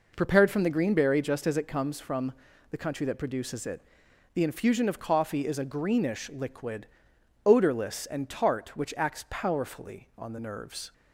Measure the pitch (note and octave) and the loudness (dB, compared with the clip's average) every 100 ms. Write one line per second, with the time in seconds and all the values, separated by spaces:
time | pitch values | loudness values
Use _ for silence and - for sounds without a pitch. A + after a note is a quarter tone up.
0 | _ - F3 G3 G3 G#3 F3 D#3+ F#3 F#3 | _ -4 6 8 8 6 2 2 4 4
1 | C#3 C#3+ C#3+ C#3+ E3+ D3 D3+ D3 C#3 D3 | 6 4 2 0 0 -2 -2 -4 -4 -6
2 | - C3+ B2+ - - - _ D#3 E3 C#3+ | -6 -4 -4 -8 -20 -20 _ -6 -6 -4
3 | C#3 A#2 C3+ C3 B2 A#2 A2+ F2+ _ _ | -4 -2 -4 -4 -6 -8 -8 -10 _ _
4 | _ _ _ - D#3+ - A#3 A#3 A3+ - | _ _ _ -2 -2 2 0 2 0 -2
5 | - D#3 D#3 D3 C3+ C#3 C3+ C#3+ E3+ A#3+ | 0 0 2 -2 -2 -4 -4 -4 0 0
6 | D3 G#2+ - C#3 C3 - A#2+ A2 - _ | 0 -4 -10 -8 -8 -8 -8 -8 -12 _
7 | _ _ _ _ G#3 A#3+ F3+ A#2+ G#2 - | _ _ _ _ 6 6 6 2 -4 -6
8 | - C#3+ C3+ - A3 A2+ - - C#3+ - | -8 -8 -8 0 0 0 -6 -8 -8 -2
9 | D3+ - - - G3 D#3 B2 - - G#2+ | -4 -4 -12 -4 -2 -2 -4 -8 -14 -14
10 | - - A#2 A2+ A2+ G#2 - - - _ | -18 -14 -12 -8 -8 -10 -10 -12 -14 _
11 | _ | _